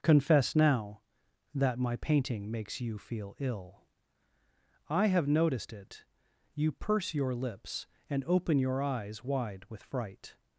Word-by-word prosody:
'Confess 150 Hz, -2 st, +6 dB
now 120 Hz, -10 st, +3 dB, 0.5 s
that 135 Hz, -4 st, +1 dB
my 125 Hz, -1 st, 0 dB
painting 125 Hz, -8 st, 0 dB
makes 110 Hz, +1 st, -5 dB
you 115 Hz, -3 st, -4 dB
feel 105 Hz, -2 st, -8 dB
ill! 100 Hz, -9 st, -5 dB, 1.1 s
I 210 Hz, +2 st, +4 dB
have 180 Hz, -7 st, +3 dB
noticed 150 Hz, -4 st, +2 dB
it. 100 Hz, -3 st, -14 dB, 0.5 s
You 155 Hz, +1 st, +1 dB
purse 210 Hz, +1 st, -1 dB
your 130 Hz, -4 st, 0 dB
lips 120 Hz, -5 st, -5 dB, 0.2 s
and 135 Hz, -1 st, -1 dB
open 175 Hz, -4 st, +3 dB
your 130 Hz, +1 st, +1 dB
eyes 120 Hz, -5 st, -4 dB
wide 115 Hz, -8 st, -3 dB
with 110 Hz, -2 st, -12 dB
fright. 120 Hz, -8 st, -7 dB
130 Hz, 135 wpm, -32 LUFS, 110-150 Hz, 1.1 s, Confess